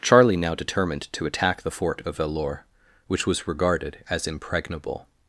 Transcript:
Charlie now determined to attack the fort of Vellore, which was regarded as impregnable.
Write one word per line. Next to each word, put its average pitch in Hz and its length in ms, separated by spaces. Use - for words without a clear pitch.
Charlie 123 360
now 85 180
determined 85 580
to - 140
attack 92 340
the - 80
fort - 380
of 85 120
Vellore, 78 420
which - 200
was - 200
regarded 80 500
as 85 180
impregnable. 78 840